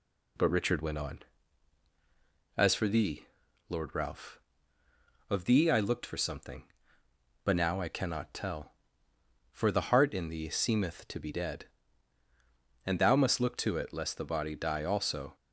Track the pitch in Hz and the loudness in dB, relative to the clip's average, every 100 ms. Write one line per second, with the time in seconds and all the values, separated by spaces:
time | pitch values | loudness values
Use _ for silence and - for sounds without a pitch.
0 | _ _ _ - 85 87 - 87 80 76 | _ _ _ 0 2 2 0 0 0 -4
1 | 71 - - _ _ _ _ _ _ _ | -6 -10 -16 _ _ _ _ _ _ _
2 | _ _ _ _ _ - 101 - 107 110 | _ _ _ _ _ 2 2 4 2 2
3 | 98 78 - _ _ _ _ 85 78 80 | 0 -4 -12 _ _ _ _ -6 -4 -4
4 | 73 76 - - _ _ _ _ _ _ | -4 -6 -16 -20 _ _ _ _ _ _
5 | _ _ _ 98 90 127 165 120 101 120 | _ _ _ -2 4 4 6 2 2 -2
6 | - - - 73 - 67 - _ _ _ | -4 -6 -6 -6 -10 -14 -16 _ _ _
7 | _ _ _ _ - 90 85 92 87 - | _ _ _ _ 0 2 2 0 -4 -4
8 | 90 80 - - 95 78 76 _ _ _ | -4 -4 -6 -6 -6 -6 -10 _ _ _
9 | _ _ _ _ _ - 110 92 - 127 | _ _ _ _ _ 0 2 2 4 4
10 | 143 95 82 80 80 - - 110 90 - | 6 2 -4 -4 -4 -2 0 2 0 -6
11 | - - 78 85 87 71 - _ _ _ | -12 -8 -6 -4 -4 -6 -14 _ _ _
12 | _ _ _ _ _ _ _ _ - 90 | _ _ _ _ _ _ _ _ -6 2
13 | 95 139 131 - 123 - 113 82 73 80 | 4 6 4 2 0 0 -2 -2 -4 -6
14 | 80 - 73 80 78 76 80 76 80 101 | -6 -6 -4 -4 -4 -4 -4 -2 -2 -2
15 | - 76 69 - _ | -2 -6 -10 -14 _